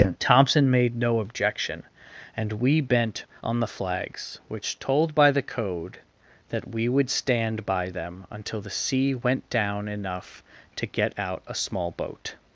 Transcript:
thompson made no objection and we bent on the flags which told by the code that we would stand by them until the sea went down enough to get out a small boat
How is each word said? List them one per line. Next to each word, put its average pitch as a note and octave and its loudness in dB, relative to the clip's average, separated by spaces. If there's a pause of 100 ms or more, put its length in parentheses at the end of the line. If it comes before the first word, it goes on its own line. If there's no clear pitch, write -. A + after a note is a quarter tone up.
(180)
thompson C3+ 6
made B2 4
no A#2 2
objection G#2 -4 (540)
and A2 -2
we C3 2
bent A#2+ 0 (180)
on A#2 0
the A#2 0
flags - -6
which - -8
told D3+ 0
by D3 6
the C3+ 0
code F#2 -4 (540)
that A2+ -4
we A2+ 0
would C3 2
stand A2 0
by F#2 0
them F2+ -8
until G#2+ -6
the G2+ -10
sea C3+ 0
went B2 0
down G#2 0
enough F#2+ -6 (320)
to - -2
get A2 0
out F#2 -4
a A#2+ -8
small F2 -4
boat - -8 (200)